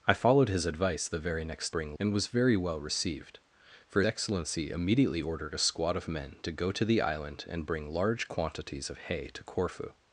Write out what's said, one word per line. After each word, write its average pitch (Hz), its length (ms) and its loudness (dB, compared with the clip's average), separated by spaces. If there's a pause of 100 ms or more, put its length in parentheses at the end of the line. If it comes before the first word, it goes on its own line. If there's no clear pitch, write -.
I 101 60 6
followed 127 360 6
his 90 160 0
advice 82 420 0
the 85 120 -4
very 80 260 -2
next - 280 -6
bring, 76 280 -4
and 101 140 2
was 101 140 0
very 123 280 4
well 87 240 0
received, - 600 -6 (500)
for 101 140 4
excellency 90 680 -2
immediately 87 500 4
ordered 78 320 -4
a 76 60 -4
squad 82 360 2
of 87 120 -4
men 76 360 -6
to - 80 -4
go 87 200 -2
to 107 140 0
the 107 160 4
island 73 460 -4
and 82 180 -4
bring 76 280 -4
large 104 340 0
quantities - 600 -4
of - 80 -10
hay 71 360 -6
to - 100 -14
Corfu. - 500 -4 (200)